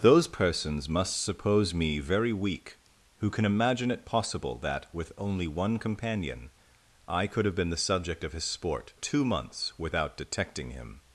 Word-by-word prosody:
Those 170 Hz, -1 st, +10 dB
persons 75 Hz, -5 st, 0 dB
must 95 Hz, +3 st, +2 dB
suppose 105 Hz, -4 st, +3 dB
me 80 Hz, -3 st, +1 dB
very 100 Hz, +10 st, +2 dB
weak, 100 Hz, -4 st, -4 dB, 0.4 s
who 105 Hz, -, 0 dB
can 110 Hz, +2 st, +1 dB
imagine 125 Hz, +4 st, +3 dB
it 120 Hz, -, -4 dB
possible 115 Hz, -, -1 dB
that, -, -, -2 dB
with 85 Hz, 0 st, -7 dB
only 95 Hz, -3 st, -2 dB
one 95 Hz, +9 st, 0 dB
companion, 110 Hz, -, -3 dB, 0.6 s
I 90 Hz, +4 st, +1 dB
could 110 Hz, +1 st, 0 dB
have 100 Hz, -, +2 dB
been 90 Hz, -1 st, 0 dB
the 85 Hz, -, -2 dB
subject 85 Hz, 0 st, +1 dB
of -, -, -5 dB
his -, -, -5 dB
sport -, -, -3 dB
two 145 Hz, -2 st, +1 dB
months 85 Hz, -, -2 dB
without -, -, -1 dB
detecting 60 Hz, -, -4 dB
him. -, -, -14 dB
95 Hz, 165 wpm, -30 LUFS, 85-110 Hz, 0.6 s, Those